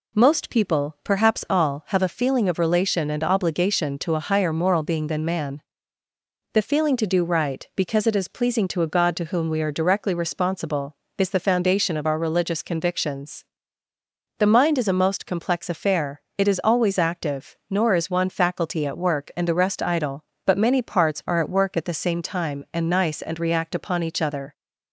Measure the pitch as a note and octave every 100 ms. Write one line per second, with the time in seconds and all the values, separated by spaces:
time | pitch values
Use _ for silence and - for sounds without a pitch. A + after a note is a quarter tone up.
0 | _ G#3 B3 D#4+ - A#3 G3+ D3+ C#3+ -
1 | - G3 A3 A3+ - F#3 D3+ C#3+ - F#3+
2 | F3+ - B3 C4+ G3 E3+ E3 F3 F#3+ F3+
3 | D3+ D3+ D#3+ F#3+ E3+ D#3+ F#3 - D3 C#3
4 | - D#3 - G3+ F3+ D#3+ F3+ E3+ D3+ D#3+
5 | D3+ D#3 D#3 E3+ C#3+ C#3+ _ _ _ _
6 | _ _ _ _ _ G#3+ - D4 D#4 C4
7 | F#3+ F#3 E3+ E3+ D3 C3+ - - F#3 A3
8 | G#3+ G3+ F#3 - B3 A#3 F#3+ F#3 D#3+ F3+
9 | F3 F3 E3 F3 D#3+ D#3 D#3 D3 D#3+ G3+
10 | - F3 E3+ - F#3 F#3+ D3+ D3 C#3 _
11 | _ - F#3+ F#3 - F3+ F3+ G3 - D#3
12 | D3+ D#3 D#3+ E3 E3+ D#3+ - E3 F3 -
13 | D3+ C#3 C#3 - _ _ _ _ _ _
14 | _ _ _ _ G#3 A#3 D4+ C#4+ G#3 F#3
15 | F#3 F#3+ - F3 - F3 - E3 G3+ F#3
16 | C#3+ C#3+ _ - G3+ F#3+ - A#3+ A3 F#3+
17 | E3 E3+ D#3 C#3 - _ _ F#3+ A3+ F3+
18 | D#3+ F3+ F#3 - F3+ - E3 E3 C#3+ E3
19 | F3+ D3+ - - F3 E3 F#3 - F3+ E3+
20 | D3+ C#3 _ _ - G3 A3 C4+ - G3
21 | D#3+ D3+ - E3+ D#3 F#3 F#3+ E3 E3 D#3+
22 | F3 E3+ - F#3 D#3+ C#3+ - E3+ E3 F3+
23 | E3+ D3 - E3 E3 E3 E3 E3+ - F3+
24 | E3 - D3+ C#3 C#3 _ _ _ _